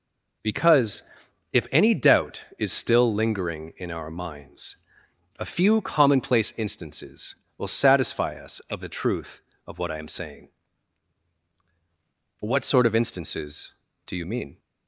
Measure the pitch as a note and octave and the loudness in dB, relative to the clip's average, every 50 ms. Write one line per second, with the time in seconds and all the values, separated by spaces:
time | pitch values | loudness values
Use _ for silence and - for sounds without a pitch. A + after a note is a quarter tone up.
0 | _ _ _ _ _ _ _ _ _ A2 G#2+ - - E3+ D#3+ C#3 A#2+ G#2+ - - | _ _ _ _ _ _ _ _ _ -6 -4 2 4 6 6 6 4 0 -4 -8
1 | - _ - - - _ _ _ - _ - B2 - - - D3 G3+ A#3 A3 C#3+ | -10 _ -20 -20 -20 _ _ _ -16 _ -2 -2 0 2 2 4 4 4 2 4
2 | - C#3+ B2 F#2 D2+ - - - - - - - A2+ G2+ - - - - A#2 A#2+ | 6 6 6 6 4 -2 -10 -18 -20 -20 -6 -4 -2 0 0 -2 2 4 4 4
3 | B2 A#2+ G#2 G#2 A2 A2+ G#2+ G2 F2+ E2+ E2 D#2+ D#2+ D#2+ - - F#2 F2 E2+ E2 | 6 4 2 2 0 0 0 0 -2 -4 -4 -6 -10 -12 -12 -10 -8 -8 -6 -8
4 | D#2 D#2+ E2 F2 F2+ E2 D2+ D2 C#2+ C2+ - - - - - _ _ _ _ _ | -8 -8 -8 -8 -8 -8 -8 -12 -16 -16 -12 -10 -8 -8 -10 _ _ _ _ _
5 | _ _ _ _ _ _ _ - A2 - - - F3+ G3+ A3 A3 G#3+ - - - | _ _ _ _ _ _ _ -10 -8 -6 -2 2 4 4 4 2 0 -2 2 2
6 | C#3+ C#3 C#3+ C3 - - B2+ A#2 G#2 - - - A2 G2+ - - F2 D2+ - - | 4 4 4 2 2 2 0 2 2 0 -4 -4 -6 -6 -6 -8 -10 -10 -10 -10
7 | D2 C#2 C2+ - - - - _ _ _ _ _ G2+ F#2+ - - - C3+ C3+ C3+ | -10 -12 -10 -10 -10 -10 -10 _ _ _ _ _ -2 0 2 4 6 6 4 4
8 | B2+ - - - F2 D#2 D2+ C#2 C#2+ - - - - _ A2 F2+ F#2 E2+ - - | 2 -2 -2 -4 -4 -4 -6 -10 -10 -10 -10 -10 -8 _ -10 -10 -8 -10 -10 -4
9 | - B2 G2+ E2+ D2+ - - - _ _ _ _ _ - E2+ F2 F2 E2 D#2 D#2 | -2 -2 -2 -2 -6 -12 -20 -20 _ _ _ _ _ -14 -8 -6 -6 -6 -6 -6
10 | D#2 D2+ - - F2 D#2 D2 - - _ _ _ _ _ _ _ _ _ _ _ | -6 -6 -4 -4 -4 -8 -10 -16 -20 _ _ _ _ _ _ _ _ _ _ _
11 | _ _ _ _ _ _ _ _ _ _ _ _ _ _ _ _ _ _ _ _ | _ _ _ _ _ _ _ _ _ _ _ _ _ _ _ _ _ _ _ _
12 | _ _ _ _ _ _ _ _ - G#2+ B2+ C#3 - - - B2+ A#2+ A#2 G2 A2+ | _ _ _ _ _ _ _ _ -4 -2 -2 0 2 4 4 4 4 4 2 2
13 | A#2 - - F2+ D#2+ - - E2 D2+ D2 D2 - - - _ _ _ _ _ _ | 0 0 -2 -4 -6 -4 -4 -4 -6 -6 -6 -8 -8 -8 _ _ _ _ _ _
14 | _ - F#2 F2+ E2 F2 A2+ B2 E2 C#2+ E2 _ _ _ _ _ _ | _ -8 -6 -6 -4 -4 -4 -6 -6 -8 -12 _ _ _ _ _ _